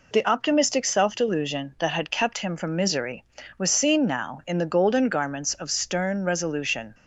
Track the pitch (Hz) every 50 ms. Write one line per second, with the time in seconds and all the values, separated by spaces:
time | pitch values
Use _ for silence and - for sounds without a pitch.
0 | _ _ - 220 - - 226 247 - 311 294 302 285 - - 269 - - - 196
1 | 196 208 - - 240 226 185 156 147 143 143 139 139 139 - - 175 156 151 165
2 | 160 - - - 226 233 - - - 190 170 160 - 160 160 170 196 190 156 135
3 | 120 123 127 113 _ _ _ - - - - - 190 180 - - 277 294 311 311
4 | 277 185 131 120 107 82 127 151 - - 175 175 170 156 170 175 185 208 226 262
5 | 262 233 180 151 143 143 143 139 143 - - - - 127 - - - - 185 180
6 | 185 190 196 202 190 180 175 170 170 165 147 147 143 139 139 123 113 107 104 _
7 | _